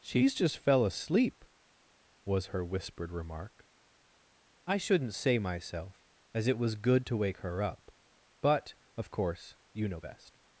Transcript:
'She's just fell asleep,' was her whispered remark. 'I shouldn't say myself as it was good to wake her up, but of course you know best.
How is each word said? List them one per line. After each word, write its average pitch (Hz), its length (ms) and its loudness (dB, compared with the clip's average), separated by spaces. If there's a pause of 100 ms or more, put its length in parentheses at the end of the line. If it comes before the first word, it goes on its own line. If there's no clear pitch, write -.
'She's 262 300 4
just - 240 0
fell 135 260 4
asleep,' 165 600 0 (760)
was 98 240 0
her 90 160 -2
whispered 87 480 -6
remark. 82 560 -10 (1000)
'I 190 100 0
shouldn't 147 380 2
say 123 240 2
myself 90 680 -6 (280)
as 113 120 0
it 120 120 2
was 117 160 0
good 123 320 2
to 120 100 -2
wake 98 220 0
her 92 240 -4
up, - 280 -6 (520)
but 147 320 0 (220)
of 113 120 -6
course - 460 -4 (160)
you 107 160 -4
know 87 140 -6
best. - 400 -16 (200)